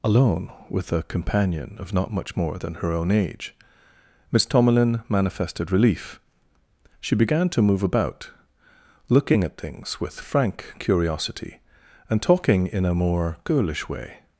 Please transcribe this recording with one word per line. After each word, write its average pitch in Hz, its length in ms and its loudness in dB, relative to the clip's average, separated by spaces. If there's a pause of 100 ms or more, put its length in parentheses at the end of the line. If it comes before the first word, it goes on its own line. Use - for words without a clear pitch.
Alone 107 480 2 (160)
with 95 240 -4
a 82 120 0
companion 87 760 -2
of 87 140 -8
not 95 180 0
much - 240 -6
more 85 220 -2
than 85 200 -8
her 85 160 -2
own 85 200 0
age, 104 420 -2 (800)
Miss 113 140 2
Tomalin 120 640 2
manifested 92 640 -2
relief; 95 500 2 (800)
she - 160 -2
began 151 340 2
to 131 120 0
move 98 200 4
about, 92 480 -2 (760)
looking 120 360 4
at 80 120 -6
things - 440 -12
with - 200 -6
frank - 600 -2
curiosity, - 800 -2 (500)
and 110 120 2
talking 104 460 4
in 95 160 -2
a 87 100 2
more 87 520 0
girlish 101 420 -2
way. - 300 -10 (220)